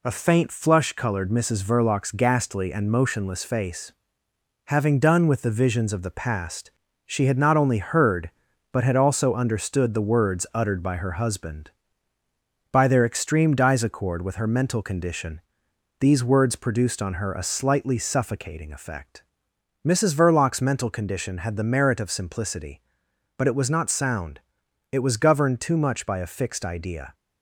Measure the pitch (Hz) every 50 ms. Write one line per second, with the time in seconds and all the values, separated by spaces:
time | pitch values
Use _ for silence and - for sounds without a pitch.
0 | _ 123 - - - 175 170 170 165 - - - - 156 160 160 - - - -
1 | - 117 101 95 95 92 110 120 113 - 117 101 95 101 117 120 117 113 107 98
2 | - - - 98 127 123 127 120 - - - 98 95 92 73 107 104 104 110 123
3 | 135 123 - 110 98 95 92 - - - 120 113 101 90 82 - - - _ _
4 | _ _ _ _ _ _ _ _ _ _ _ _ _ - 147 147 143 151 143 131
5 | 135 156 170 175 170 156 139 - - 123 107 110 131 127 110 120 113 104 107 95
6 | 90 92 - - - 127 113 95 85 85 - - - - _ _ _ _ _ _
7 | _ - - - 139 131 135 127 143 151 156 151 147 135 120 104 - - - 165
8 | 147 113 92 87 82 82 _ _ _ _ _ _ _ _ - 127 117 135 123 131
9 | 135 143 139 - - 131 95 117 123 117 110 104 - - - 139 127 117 107 113
10 | 104 104 117 120 110 98 92 90 - - - 117 113 104 98 90 85 95 90 85
11 | 87 95 82 87 117 113 104 - - 82 76 76 76 - _ _ _ _ _ _
12 | _ _ _ _ _ _ _ _ _ _ _ _ _ _ - 131 135 127 127 127
13 | 117 113 - - - - 156 156 160 156 143 127 127 131 135 120 117 107 - -
14 | 101 92 85 85 87 95 - - 113 110 113 127 131 123 - 113 - - 98 90
15 | 82 87 85 - - 82 80 80 _ _ _ _ _ _ _ _ _ _ _ _
16 | 135 139 147 131 120 120 135 135 131 127 - - - 123 107 120 123 120 - -
17 | 104 98 90 85 104 98 92 - 90 - - - 131 135 139 143 - 139 127 113
18 | - - - 139 117 - 107 - - 82 80 80 78 73 73 - - - 78 71
19 | - _ _ - _ _ _ _ _ _ _ _ _ _ _ _ _ 147 180 175
20 | 220 190 143 147 170 170 165 151 139 127 - - 127 135 139 127 127 110 - -
21 | 107 95 98 87 - 98 92 90 85 113 107 104 107 113 127 135 139 139 120 -
22 | 107 - - - 92 85 - - 113 - - 90 78 71 71 _ _ _ _ _
23 | _ _ _ _ _ _ _ - 170 143 117 139 131 120 156 165 160 - - -
24 | 143 131 120 101 87 78 69 - _ _ _ _ _ _ _ _ _ _ - 135
25 | 123 135 117 104 151 156 156 139 147 135 127 117 - - 170 160 151 139 113 -
26 | - - 98 92 90 - - - 135 113 - - - 87 87 85 82 92 85 76
27 | 67 - _ _ _ _ _ _